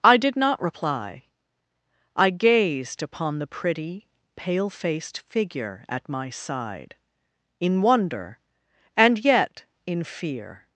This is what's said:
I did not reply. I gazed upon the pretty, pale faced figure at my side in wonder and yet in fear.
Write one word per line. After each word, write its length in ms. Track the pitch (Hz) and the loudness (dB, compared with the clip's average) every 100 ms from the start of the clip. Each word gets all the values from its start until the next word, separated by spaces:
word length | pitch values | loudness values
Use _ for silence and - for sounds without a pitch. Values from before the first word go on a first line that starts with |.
I 140 | 220 240 | 8 6
did 180 | 277 | 4
not 260 | 269 269 277 | 0 0 0
reply. 600 | 175 - 156 135 101 117 _ _ _ _ _ _ _ _ _ | -4 -4 -4 -4 -6 -12 _ _ _ _ _ _ _ _ _
I 140 | - 190 | 2 4
gazed 720 | 180 226 233 190 139 127 - | 6 4 6 2 -2 -6 -8
upon 360 | 151 - 156 147 | -10 -4 -4 -4
the 80 | 147 | -6
pretty, 600 | - 180 160 160 190 _ _ _ | -4 -4 -4 -8 -12 _ _ _
pale 340 | - 185 180 202 | -10 -4 -2 -2
faced 520 | - 175 160 - - | -4 -4 -4 -8 -16
figure 640 | _ 226 202 139 107 95 - | _ -4 -4 -4 -8 -10 -8
at 220 | 127 - | -8 -6
my 200 | 135 131 | -8 -8
side 680 | - - 135 113 92 - - _ _ _ _ _ _ | -10 -8 -6 -6 -10 -14 -20 _ _ _ _ _ _
in 220 | 175 185 | 0 2
wonder 580 | 208 247 180 107 87 117 _ _ _ _ _ - | 4 2 0 -6 -10 -16 _ _ _ _ _ 4
and 260 | 226 220 | 4 4
yet 420 | 262 240 - - _ _ | 4 4 2 -6 _ _
in 180 | - 170 | -6 -6
fear. 640 | 165 - 165 127 98 98 _ | -6 -8 -8 -6 -10 -18 _